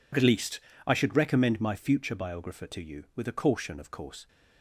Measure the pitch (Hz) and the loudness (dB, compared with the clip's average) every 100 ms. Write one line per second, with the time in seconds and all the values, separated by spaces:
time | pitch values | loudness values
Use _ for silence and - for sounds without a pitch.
0 | _ 139 127 113 - - _ - - 127 | _ 4 6 4 -2 -10 _ -8 -2 2
1 | 139 143 151 131 123 110 107 101 - 139 | 2 2 4 4 4 2 -2 -2 0 0
2 | - 98 92 87 90 - - - 80 73 | 0 -6 -6 -6 -10 -12 -12 -10 -10 -12
3 | - - 120 - 156 117 - 73 73 - | -12 -8 -8 0 0 0 -4 -12 -12 -12
4 | 71 - - _ _ _ | -12 -14 -20 _ _ _